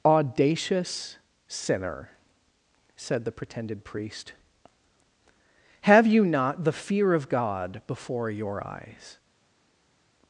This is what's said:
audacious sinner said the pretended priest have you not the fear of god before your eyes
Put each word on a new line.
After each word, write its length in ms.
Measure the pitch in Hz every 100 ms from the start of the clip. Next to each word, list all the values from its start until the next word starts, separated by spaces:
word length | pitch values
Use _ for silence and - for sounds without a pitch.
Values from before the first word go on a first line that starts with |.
audacious 1160 | 156 156 143 113 143 160 - 185 175 - - - _ _ _
sinner 600 | - - 107 92 - - _ _ _ _ _ _ _ _
said 280 | - - 127
the 80 | 117
pretended 520 | - - - 113 107
priest 500 | - 107 107 - - - _ _ - _ _ _ _ _ _ _ _ _ _ _
have 260 | - 208 226
you 180 | 220
not 380 | 190 147 131 160
the 80 | 160
fear 420 | - - 202 202
of 160 | 165 135
god 540 | 131 113 95 92 110
before 420 | - 127 - 123 113
your 380 | 104 104 101
eyes 540 | - - - - - - _ _ _ _ _ _ _ _ _ _